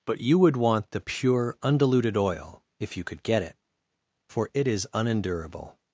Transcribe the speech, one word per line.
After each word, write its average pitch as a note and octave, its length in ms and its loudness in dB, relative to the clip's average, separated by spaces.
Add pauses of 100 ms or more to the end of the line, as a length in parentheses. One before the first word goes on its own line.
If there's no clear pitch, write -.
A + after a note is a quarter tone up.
But - 160 -4
you C#3+ 180 4
would E3 180 6
want A2+ 340 2
the G#2 100 -6
pure B2 600 -2
undiluted B2+ 540 2
oil F#2 460 -2 (160)
if - 180 -8
you F2+ 80 -8
could - 180 -12
get A2 200 0
it, - 140 -10 (720)
for A2 260 -4
it C#3 120 0
is G#2+ 280 -2
unendurable. F2+ 880 -4 (140)